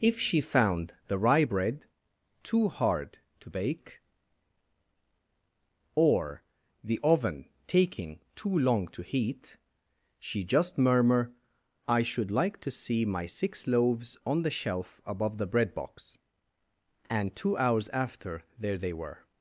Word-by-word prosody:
If 230 +1 +3
she 165 -8 +3
found 90 -12 +2 0.2
the 100 - 0
rye 140 +9 +6
bread 115 +1 0 0.6
too 225 -2 +2
hard - - -1 0.2
to - - -16
bake, - - -5 1.9
or - - +3 0.4
the 115 0 -2
oven 145 - +2 0.2
taking 170 - +1
too 195 -5 -1
long 120 - +2
to - - -11
heat, 130 +5 -4 0.6
she 100 -3 -4
just 155 - +3
murmur, 125 -2 +4 0.6
'I 120 0 +4
should 115 -3 -2
like 190 - 0
to 140 - -4
see 115 -3 +1
my 90 -4 -2
six 195 - +1
loaves 120 0 +2
on 155 +6 +1
the 155 - 0
shelf 90 -8 -4
above 105 +1 -3
the 105 - -1
bread 115 -1 +1
box,' - - -8 0.9
and 105 -4 -2
two 200 0 -1
hours 115 -4 +2
after 100 -10 -5 0.2
there 100 -2 -2
they 90 -1 -4
were. 80 0 -10
120 Hz, 135 wpm, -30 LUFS, 100-140 Hz, 1.9 s, rye